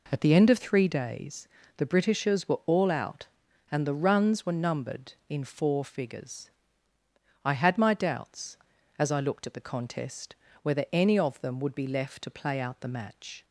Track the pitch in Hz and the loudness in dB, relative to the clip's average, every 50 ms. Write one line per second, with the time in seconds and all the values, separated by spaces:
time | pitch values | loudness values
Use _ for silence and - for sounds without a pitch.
0 | _ - - - - 151 151 180 214 226 247 - - - - 196 190 180 - 143 | _ -4 -4 2 4 6 8 8 10 8 6 4 2 2 2 4 4 2 0 -4
1 | 123 117 113 - - 143 - - - _ _ - - - _ - 147 131 - 185 | -4 -6 -8 -10 -10 -12 -14 -16 -18 _ _ -20 -20 -20 _ -6 -4 2 2 2
2 | 180 220 214 - - 214 202 185 - - 143 - _ - 165 180 196 190 165 143 | 4 4 0 0 2 0 0 0 0 -2 -4 -2 _ 2 2 4 4 2 0 -2
3 | 107 98 - - - _ _ _ _ _ _ _ _ _ 151 147 147 143 139 147 | -4 -6 -8 -14 -20 _ _ _ _ _ _ _ _ _ -2 -2 0 0 -2 2
4 | 165 190 202 202 208 214 220 208 - 180 175 165 170 170 160 147 123 - - - | 2 4 4 4 4 2 0 0 -2 -4 -2 0 0 0 -2 -2 -4 -6 -10 -10
5 | 131 - - _ _ _ 147 147 131 - - - 160 147 143 143 139 - - - | -12 -18 -20 _ _ _ -6 -6 -6 -8 -6 -2 0 0 0 0 -4 -6 -8 -10
6 | 127 113 - 107 - 131 - - - _ _ _ _ _ _ _ _ _ _ _ | -8 -8 -10 -14 -14 -14 -16 -18 -18 _ _ _ _ _ _ _ _ _ _ _
7 | _ _ _ _ _ _ _ _ _ 135 139 123 156 180 180 226 220 220 214 - | _ _ _ _ _ _ _ _ _ -2 0 4 4 4 4 4 2 2 2 0
8 | 196 170 131 - - _ - - - - - _ _ _ _ _ _ _ _ - | -2 -2 -2 -6 -10 _ -16 -16 -16 -16 -16 _ _ _ _ _ _ _ _ -2
9 | 147 131 147 143 139 143 - - - 127 - 123 _ - - 123 120 120 - 123 | -2 0 0 -2 -2 -2 -4 -4 -10 -14 -14 -14 _ -8 -6 -6 -6 -6 -8 -8
10 | 123 127 - - - _ - _ _ _ - - _ 151 143 143 139 _ - 170 | -8 -8 -10 -14 -16 _ -20 _ _ _ -20 -6 _ -2 -2 -2 -2 _ 0 2
11 | 185 208 214 202 170 139 - - - 131 123 131 139 143 131 143 135 131 131 135 | 4 4 4 2 2 0 -2 -4 -8 -6 -4 -4 -4 -4 -4 -4 -6 -2 -2 -4
12 | 131 135 - - - 139 _ - - 147 139 135 127 123 135 _ - 127 123 123 | -4 -4 -8 -14 -14 -14 _ -8 -6 -4 -4 -4 -6 -6 -8 _ -10 -8 -8 -8
13 | 107 95 - _ - - - - _ _ | -10 -10 -14 _ -18 -18 -18 -18 _ _